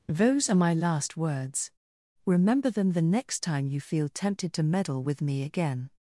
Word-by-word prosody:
"Those 245 - +3
are 205 - +4
my 175 -2 +5
last 165 -3 0
words. 140 -5 -3 0.5
Remember 215 +9 +4
them 205 -5 +1
the 175 -1 0
next 195 +11 +1
time 140 -6 -1
you 140 +1 -4
feel 150 0 -2
tempted 195 +1 -3
to 165 - -1
meddle 155 -5 0
with 145 +1 -3
me 140 -2 -1
again. 140 -4 -3
165 Hz, 175 wpm, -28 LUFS, 145-190 Hz, 0.5 s, my